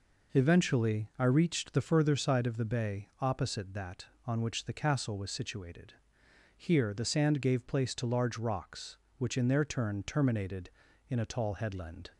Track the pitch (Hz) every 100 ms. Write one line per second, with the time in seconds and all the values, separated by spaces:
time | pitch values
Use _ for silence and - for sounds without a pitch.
0 | _ _ _ 139 131 180 - 131 113 107
1 | 107 - 127 139 170 - - 139 - 160
2 | 151 143 - 131 120 113 110 120 110 101
3 | - _ 131 131 143 - 95 98 92 92
4 | - _ - 113 113 - - - 151 135
5 | - 101 98 - 117 104 85 80 - -
6 | _ _ _ - _ _ - 160 110 101
7 | 117 151 147 147 127 127 - 139 127 -
8 | 120 123 123 113 113 95 - - - -
9 | _ _ 123 131 123 139 147 - 110 101
10 | - 151 135 110 95 95 87 _ _ _
11 | _ 123 107 - 107 98 110 95 82 85
12 | 85